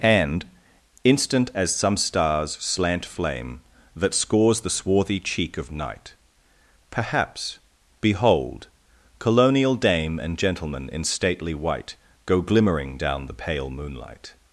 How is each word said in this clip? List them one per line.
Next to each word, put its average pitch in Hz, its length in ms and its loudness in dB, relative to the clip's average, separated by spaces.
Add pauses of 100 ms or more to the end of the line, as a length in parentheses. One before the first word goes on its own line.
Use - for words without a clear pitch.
And, 92 440 4 (580)
instant 131 500 2
as 92 220 -2
some 101 200 2
star's 78 580 -2
slant 87 520 -2
flame, 64 560 -6 (340)
That - 180 0
scores 110 480 4
the - 80 -6
swarthy 98 500 0
cheek - 380 -4
of 73 140 -8
night, 71 440 -10 (720)
Perhaps - 720 -6 (420)
behold 92 680 2 (500)
Colonial 131 560 4
dame 82 440 0
And 82 180 -6
gentleman 76 540 -4
in 80 120 -6
stately 85 500 -2
white 73 420 -6 (300)
Go 92 160 4
glimmering 82 560 2
down 69 320 -4
the 65 60 -12
pale 69 360 -6
moonlight. 67 680 -14 (180)